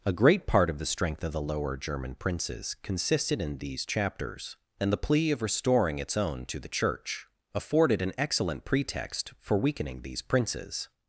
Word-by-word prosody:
A 100 - +2
great 140 - +6
part 90 - +6
of 75 -3 -4
the - - -5
strength 75 -1 -1
of 80 - -2
the 80 - -3
Lower 75 -2 -3
German 65 -3 -5
princes 85 +4 -3
consisted 145 - +1
in 75 -3 -4
these 65 -1 -5
Chapters, - - -3 0.2
and 100 0 +1
the 105 - +3
plea 150 +1 +3
of 145 - -1
restoring 110 - +3
its 70 - -2
own 80 -12 -1
to - - -5
the - - -12
church, - - -2 0.3
afforded 150 -10 +3
an 95 +1 -1
excellent 140 +3 0
pretext 135 0 -2
for 105 - +1
weakening 75 - -1
these 65 -1 -6
princes. 125 -4 -1
95 Hz, 180 wpm, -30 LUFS, -, 0.3 s, great